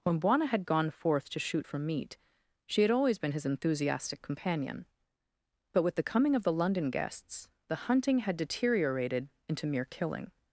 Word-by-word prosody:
When 170 -2 +2
Bwana 240 - +4
had 225 -8 0
gone 160 -1 +2
forth 150 -3 0
to 155 - -5
shoot 155 +1 -2
for 145 - -7
meat 150 -1 -4 0.5
she 210 - +3
had 210 - +5
always 245 -3 +3
been 150 -2 -2
his 150 -2 -4
enthusiastic 145 0 -1
companion; 145 0 -4 0.9
but 180 - +5
with 175 0 0
the 160 - +1
coming 270 - +3
of 250 - +1
the 175 -3 +2
London 170 -3 +1
guests - - -6 0.2
the 160 - -1
hunting 255 +6 +2
had 190 -7 -2
deteriorated 135 - 0 0.2
into 155 -1 -3
mere 130 -4 -1
killing. - - -6
160 Hz, 175 wpm, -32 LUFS, 145-210 Hz, 0.9 s, had